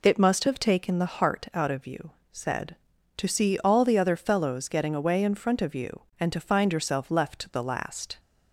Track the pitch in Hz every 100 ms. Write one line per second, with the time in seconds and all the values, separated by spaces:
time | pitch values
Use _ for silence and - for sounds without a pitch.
0 | 202 202 185 190 277 262 - 185 - 180
1 | 180 - 170 - - 175 143 135 127 131
2 | 160 _ _ - - - - - _ _
3 | _ - 190 - 202 190 196 220 247 214
4 | 180 170 - 202 147 127 - 160 151 151
5 | 160 180 208 202 233 247 160 135 120 -
6 | _ _ 170 165 - 196 202 160 - 135
7 | - 165 147 - - 127 123 127 - -
8 | - - _ _ _